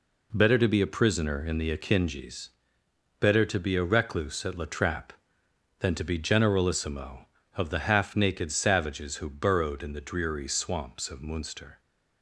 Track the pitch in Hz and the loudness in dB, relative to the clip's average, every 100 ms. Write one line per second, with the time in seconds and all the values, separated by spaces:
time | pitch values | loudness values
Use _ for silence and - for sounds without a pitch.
0 | _ _ _ 95 107 120 117 104 95 - | _ _ _ 4 6 6 4 4 2 2
1 | 117 85 76 71 80 80 80 78 - 101 | 2 2 -2 -2 -2 -2 -2 -4 0 2
2 | 85 69 64 - - _ _ _ _ _ | 2 -4 -12 -14 -16 _ _ _ _ _
3 | _ _ 104 107 104 101 90 92 87 113 | _ _ 4 4 2 0 0 0 4 2
4 | 117 87 73 - 95 85 80 - 92 73 | 2 -4 -6 -6 -8 -6 -8 0 0 0
5 | - - _ _ _ _ _ _ 147 - | -10 -20 _ _ _ _ _ _ -2 -2
6 | 87 85 78 107 110 98 90 82 78 69 | -2 -4 2 4 4 4 2 0 -4 -8
7 | 67 - - _ _ - 82 82 - 104 | -10 -14 -20 _ _ -6 -4 -2 2 2
8 | 95 107 101 92 82 - 107 95 76 71 | 2 0 0 0 -4 0 4 4 2 -8
9 | 71 - 78 71 101 92 76 71 80 73 | -10 -8 -8 -2 2 2 0 -4 -8 -10
10 | - 90 82 76 69 - - 85 65 - | -6 -4 -2 -4 -4 -6 -4 -6 -6 -10
11 | - 71 76 80 76 - 71 - _ _ | -10 -8 -6 -6 -6 -12 -16 -20 _ _
12 | _ _ | _ _